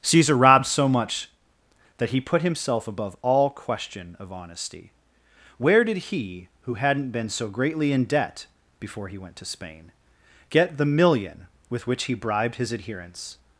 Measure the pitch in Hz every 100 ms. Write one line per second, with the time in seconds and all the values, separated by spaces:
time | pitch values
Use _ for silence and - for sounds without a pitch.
0 | - 165 147 135 131 135 131 - 139 127
1 | 110 - - _ _ _ _ _ _ _
2 | 117 131 131 170 175 160 - 117 113 98
3 | 104 - 127 135 139 - - 110 - 101
4 | 87 85 95 92 85 85 - 85 - _
5 | _ _ _ _ - _ 131 214 226 190
6 | - 180 98 90 92 _ - 110 139 139
7 | 135 117 110 - 110 101 139 160 147 135
8 | 120 147 95 - - _ _ _ 107 -
9 | 98 98 92 85 90 - 85 78 80 _
10 | _ _ _ _ _ 156 175 143 147 147
11 | 175 135 92 80 90 _ _ 120 - 123
12 | - 117 117 104 117 117 113 113 95 98
13 | 87 - - - _